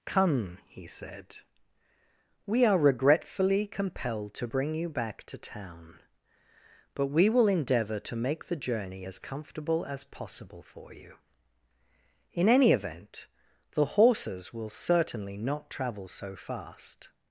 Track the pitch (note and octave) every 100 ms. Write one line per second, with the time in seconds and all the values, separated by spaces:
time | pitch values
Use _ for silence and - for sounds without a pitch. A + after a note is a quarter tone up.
0 | - F#3+ F#3+ C3+ F#2 F2 _ A2 F2 -
1 | - G2 - - _ _ _ _ _ _
2 | _ _ _ _ - A#3 A#3 F#3+ C#3+ A#2+
3 | C3 D3+ - - F#3+ G3 G#3 - G3 -
4 | B2 A2 G#2 - A#2 C3 D3 D#3 E3+ D3
5 | A2+ - - B2 - G#2 F#2 E2+ E2 D#2
6 | _ _ _ _ _ _ _ - _ -
7 | C#3 D3 G#3 B3 G#3+ F#3 C3 B2 G#2+ G#2+
8 | - A2+ B2 D#3 - D#3 B2+ A2+ F#2+ F#2+
9 | F#2+ - - C#3 D3+ - D3+ E3 F3 C#3
10 | - - A2 - F#2+ F2 - - D#2+ D#2
11 | F2 - _ _ _ _ _ _ _ _
12 | _ _ _ E3+ F#3+ B3+ B3 A#2 F#2 D#2+
13 | G2+ - - _ _ _ _ - C#3+ -
14 | A#3 A#3 - F#2 F#2 A2+ A2 - - E3+
15 | D#3 A2+ G2 G2+ A#2 D3 - - B2+ G#2
16 | F#2+ - G2+ G2 - A#2+ D#2+ - - -
17 | - _ _